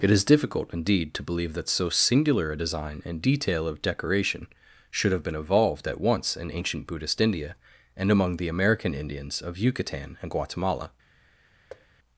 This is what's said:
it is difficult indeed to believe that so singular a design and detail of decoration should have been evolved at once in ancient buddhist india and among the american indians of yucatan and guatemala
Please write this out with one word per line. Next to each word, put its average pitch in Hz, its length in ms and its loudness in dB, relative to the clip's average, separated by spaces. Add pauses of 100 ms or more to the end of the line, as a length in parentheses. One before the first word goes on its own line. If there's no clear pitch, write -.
it 98 80 4
is 101 140 6
difficult - 500 4
indeed 85 400 0
to - 100 -6
believe 85 300 -2
that 85 160 -6
so 90 200 0
singular 120 600 2
a 78 60 -6
design 76 500 -4
and 82 160 -6
detail 90 460 0
of 78 160 -6
decoration 90 640 -2 (440)
should - 200 2
have 87 140 0
been 80 100 -4
evolved 82 540 2
at - 120 -6
once 107 360 0
in - 160 -8
ancient 82 340 -4
buddhist 78 340 -4
india 87 360 0 (400)
and 95 120 0
among 92 280 4
the 87 100 -2
american 90 480 2
indians 71 480 -8
of 87 160 -8
yucatan 80 600 -2
and 80 100 -8
guatemala 82 600 -2 (1200)